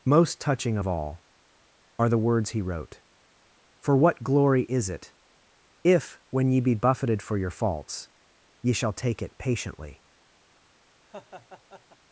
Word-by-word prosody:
Most 155 +4 +5
touching 125 -6 -1
of 100 -1 -3
all 85 -1 -5 0.7
are 115 0 +3
the 115 0 +3
words 115 -1 +1
he 110 - -2
wrote: 90 -4 -8 0.8
'For 140 -1 +3
what 170 +4 +4
glory 135 -2 +4
is 120 -6 -1
it, 85 - -10 0.7
if, 180 0 +3
when 130 0 +1
ye 130 0 +4
be 125 0 +3
buffeted 125 -1 +1
for 105 - -4
your 95 -1 -2
faults, 90 - -5 0.5
ye 125 - +2
shall 110 -2 -1
take 120 +4 -3
it - - -9
patiently? 75 - -6
120 Hz, 135 wpm, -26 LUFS, 100-130 Hz, 0.8 s, Most